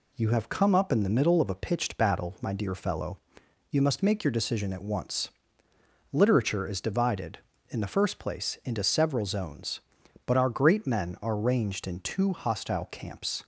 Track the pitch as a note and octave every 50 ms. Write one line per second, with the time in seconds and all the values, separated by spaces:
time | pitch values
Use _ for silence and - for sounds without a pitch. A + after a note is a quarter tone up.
0 | _ _ _ - A2+ G#2+ A#2 A#2 G#2+ - - - G3 G3+ F#3+ F3+ G3 - C3+ A2
1 | G2+ F#2 G#2 B2 C#3+ E3+ F3 F3 B2+ G2 F#2+ - - - F3 - - - - -
2 | A2+ G2+ F#2+ F#2+ F2+ F2 F#2+ - - G2+ G2+ G2+ G#2+ F#2+ F#2 - - F#2+ E2 E2
3 | D#2+ E2 G2+ - _ _ _ - _ _ _ _ _ _ - C#3 C#3 C#3+ C3+ -
4 | F#3+ G3+ G#3+ G#3+ - D3+ A#2 A#2 - - B2 G#2 G2+ F#2+ F#2+ F2+ G2 G#2 G#2+ G#2
5 | - - - - - - _ _ _ _ _ _ _ _ _ _ _ _ _ _
6 | _ _ - C#3+ F#3+ A3 G#3 C3+ A2 - - G2+ F#2+ F#2+ G2 - - A2 G2+ A#2+
7 | A#2+ B2 G#2+ G2 - E2 G2+ - _ _ _ _ _ _ - A#2 G#2 F#2+ - G3
8 | G3+ F#3+ - _ - - - - - - - - _ C3+ A#2 G#2+ G2 - - -
9 | D#3 D#3+ C#3+ A#2+ G#2 F#2+ G2+ G2+ F#2 D#2 D2 - - - - - _ _ _ _
10 | _ - _ - _ - B2 C3 B2+ C3 A2+ - C3 D#3 G3+ G#3+ - C3+ A#2+ G#2
11 | F2 F2 F2+ - - A2+ A2 G#2 G#2+ B2 B2+ B2 A2 G2+ F#2+ - - F#2+ F2+ F2+
12 | - - - - F#3+ G3 F3+ - - A#2 A2+ - - - G#2 E2+ E2+ - - -
13 | - F2+ - - - - - - -